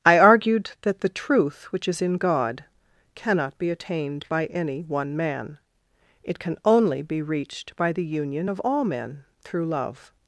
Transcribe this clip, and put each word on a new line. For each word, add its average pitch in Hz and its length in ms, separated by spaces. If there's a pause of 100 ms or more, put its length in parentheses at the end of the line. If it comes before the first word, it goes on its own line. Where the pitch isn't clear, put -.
I 170 140
argued 214 540 (100)
that 202 200
the 185 120
truth - 580
which - 160
is 180 140
in 180 160
God 131 480 (480)
cannot 156 460
be 175 100
attained 151 600
by 160 180
any 156 340
one 143 340
man 147 440 (640)
it - 160
can 165 260
only 214 380
be 156 180
reached 151 540
by 170 180
the 175 120
union 151 440
of 196 140
all 277 240
men 135 400 (180)
through 170 220
love. 139 480 (140)